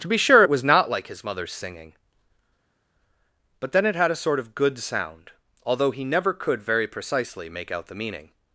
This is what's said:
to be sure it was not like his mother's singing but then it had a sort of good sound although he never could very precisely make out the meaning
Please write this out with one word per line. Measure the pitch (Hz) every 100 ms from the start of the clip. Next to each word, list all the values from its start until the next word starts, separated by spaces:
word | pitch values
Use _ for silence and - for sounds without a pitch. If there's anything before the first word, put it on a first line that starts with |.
to | 175
be | 214
sure | - 247
it | 185
was | 139
not | 135 165 -
like | 107 -
his | 98
mother's | 107 92 85
singing | - 95 85 80 _ _ _ _ _ _ _ _ _ _ _ _ _ _ _ _ _
but | 131
then | 185 214
it | 180
had | 170
a | 160
sort | 160 143
of | 117
good | 110 143 123
sound | - 110 82 82 - _ _ _
although | 120 123 139
he | 131
never | 131 160 185
could | 185 - 120
very | 104 113 107
precisely | 107 - 139 117 - 82
make | 85 87
out | 87 -
the | 98
meaning | 110 85 78 _ _